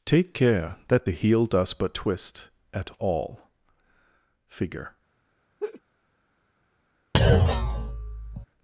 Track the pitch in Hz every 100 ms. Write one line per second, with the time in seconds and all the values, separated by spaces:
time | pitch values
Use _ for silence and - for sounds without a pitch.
0 | - 151 180 - 123 101 82 - - 127
1 | - 82 107 113 117 92 92 - 95 -
2 | 110 90 - - - _ _ 101 - -
3 | 101 82 - 117 _ _ _ _ _ _
4 | _ _ _ _ _ - 90 71 67 _
5 | _ _ _ _ _ _ 427 349 _ _
6 | _ _ _ _ _ _ _ _ _ _
7 | _ - - 90 90 - - - - -
8 | - - - - - _